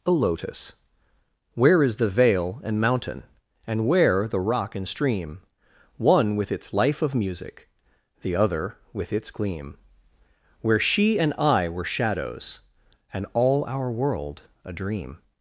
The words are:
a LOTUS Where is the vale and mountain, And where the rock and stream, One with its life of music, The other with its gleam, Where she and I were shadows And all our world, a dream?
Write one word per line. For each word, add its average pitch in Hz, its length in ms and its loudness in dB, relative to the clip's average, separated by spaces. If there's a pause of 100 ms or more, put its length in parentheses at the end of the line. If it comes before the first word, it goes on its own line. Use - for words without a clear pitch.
a 180 80 2
LOTUS 107 600 0 (800)
Where 151 300 6
is 117 140 2
the 113 120 2
vale 98 540 2
and 107 180 0
mountain, 113 420 0 (440)
And 110 200 0
where 117 400 4
the 104 120 -2
rock 104 340 -2
and 95 160 -6
stream, 95 540 -4 (560)
One 113 400 2
with 101 160 -2
its - 180 -8
life 123 300 0
of 139 120 -2
music, 95 540 -6 (540)
The 92 120 -2
other 92 440 0 (160)
with 92 180 -6
its - 180 -4
gleam, 80 520 -6 (840)
Where 110 180 4
she 214 400 2
and 156 140 0
I 120 340 2
were 85 160 -6
shadows 82 760 -4 (520)
And 98 220 -6
all 131 320 2
our 131 260 -6
world, 107 520 -4 (200)
a - 80 -10
dream? 90 460 -6 (240)